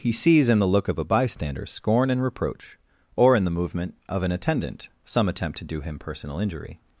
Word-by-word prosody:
He 120 - 0
sees 150 +3 +6
in 115 - +5
the 100 -2 +3
look 100 +2 +2
of - - -2
a - - -3
bystander 80 - -1
scorn 120 +5 +2
and 130 0 0
reproach, 130 - -6 0.4
or 130 +1 +7
in 100 -5 +2
the 90 - -1
movement 85 +1 -4 0.2
of 95 0 -3
an 90 - 0
attendant 90 +1 -3 0.2
some - - +2
attempt - - -5
to - - -13
do 80 -1 -7
him 75 -1 -9
personal 75 +3 -9
injury. 100 -7 -6
100 Hz, 215 wpm, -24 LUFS, 85-125 Hz, 0.4 s, or